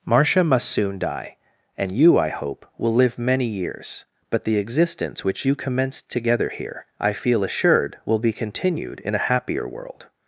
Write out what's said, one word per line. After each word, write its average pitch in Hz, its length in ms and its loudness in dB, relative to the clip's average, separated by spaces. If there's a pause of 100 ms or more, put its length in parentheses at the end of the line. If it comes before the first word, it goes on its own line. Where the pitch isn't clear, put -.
Marcia 151 400 4
must 143 240 2
soon 98 300 0
die, 73 380 -6 (420)
and 95 140 -4
you, 139 260 6
I 80 120 2
hope, - 360 -8 (100)
will 113 180 0
live 123 260 2
many 127 260 0
years; 98 580 -6 (280)
but 113 140 0
the 110 120 2
existence 113 680 -2
which - 220 -2
you 139 80 4
commenced 131 560 -4
together 113 400 0
here, - 380 -10 (140)
I 107 100 2
feel 110 320 0
assured 95 600 2
will 110 140 2
be 113 120 2
continued 107 720 -4
in 104 120 -2
a 104 140 -2
happier 78 400 -2
world. - 400 -12 (200)